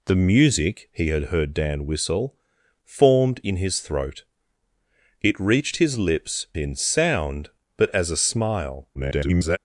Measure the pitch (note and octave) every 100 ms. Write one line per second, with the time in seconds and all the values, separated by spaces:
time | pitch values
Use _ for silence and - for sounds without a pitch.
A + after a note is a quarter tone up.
0 | - F#2 F#2 A2+ D3+ E2+ D#2 - - -
1 | D#2+ D#2 C#2 E2+ D2 D2+ D2+ D2 C#2+ D#2
2 | - E2+ C3+ _ _ _ _ _ _ -
3 | C#3 C3 C3 B2 G2 F#2 F#2+ - - C#2+
4 | C2+ - _ _ _ _ _ _ _ _
5 | _ _ G2+ - G2 C3 - - E3 B2
6 | F2+ D#2+ - - - E2 C#2+ C2+ - -
7 | E3 A#2 D2 C#2+ D2 _ _ - A2 G2
8 | E2 D#2+ - A#2 A2 G#2 C#2+ C2+ - C2+
9 | C2+ D2 C#2+ F2 D#2+ -